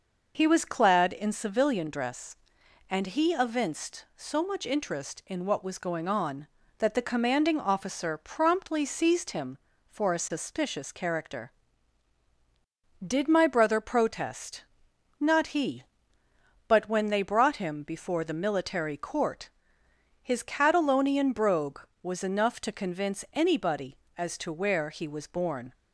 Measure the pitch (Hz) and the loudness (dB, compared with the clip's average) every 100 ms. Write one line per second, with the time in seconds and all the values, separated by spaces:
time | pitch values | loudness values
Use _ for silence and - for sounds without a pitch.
0 | _ _ _ - 311 330 - - 208 180 | _ _ _ 0 4 4 2 4 6 8
1 | 180 - 214 208 214 202 294 214 156 143 | 4 0 -6 -4 -4 0 2 0 -2 -4
2 | 127 - - - _ _ _ _ _ 190 | -6 -6 -16 -20 _ _ _ _ _ -4
3 | 190 233 320 311 247 240 202 - - - | -2 0 0 2 0 0 -2 -4 -12 -14
4 | - _ - 294 370 392 - 285 - 151 | -20 _ -4 -2 -2 -4 -4 -4 -4 -8
5 | 143 - - 185 185 202 185 180 185 170 | -8 -14 -10 -6 -2 -2 -2 -8 -6 -4
6 | 170 214 160 139 147 _ _ _ 220 247 | -2 -2 -2 -6 -14 _ _ _ 0 0
7 | 233 240 233 277 311 311 196 196 190 - | -2 0 2 2 2 2 0 0 -2 -6
8 | 170 156 - - 320 359 - 311 277 - | -6 -6 -10 0 2 2 -2 -2 -2 0
9 | 330 339 - 170 131 131 _ _ _ - | 2 2 -2 -6 -6 -10 _ _ _ -2
10 | 202 170 - 160 - - 294 - 135 - | 0 0 -4 -6 -6 -4 -4 -4 -10 -6
11 | 180 165 - 131 113 _ _ _ _ _ | -2 -2 -4 -10 -10 _ _ _ _ _
12 | _ _ _ _ _ _ _ _ _ _ | _ _ _ _ _ _ _ _ _ _
13 | 175 262 294 320 320 240 220 220 - 247 | -2 0 4 6 6 6 4 2 0 2
14 | 226 - 131 - - - _ _ _ _ | 2 0 -6 -6 -14 -16 _ _ _ _
15 | _ _ 294 320 302 294 233 123 - _ | _ _ 2 2 2 -2 -2 -4 -16 _
16 | _ _ _ _ _ _ _ 214 208 220 | _ _ _ _ _ _ _ 4 4 0
17 | 214 208 190 208 269 285 175 151 147 165 | 2 0 2 4 4 2 -6 -6 -8 -8
18 | - 170 160 156 202 202 - 185 156 147 | -2 -2 -2 -2 0 0 -2 -4 -4 -6
19 | - 302 208 - - _ _ _ _ _ | -4 0 0 -2 -18 _ _ _ _ _
20 | _ _ - 247 - - 285 349 294 269 | _ _ -4 -4 -4 2 4 6 4 4
21 | 277 277 277 220 214 170 143 - - _ | 4 2 2 2 2 2 0 -8 -20 _
22 | 180 180 190 196 226 - - - 190 175 | -8 -4 -2 0 0 0 -10 -6 -8 -4
23 | 196 196 - 269 339 269 175 143 135 - | -4 -4 -6 0 2 2 0 -4 -8 -16
24 | _ - 175 - - 160 202 180 151 - | _ -8 -6 -6 -8 -4 0 0 -2 -6
25 | 156 151 - 175 180 135 127 _ _ | -8 -8 -6 -4 -2 -4 -10 _ _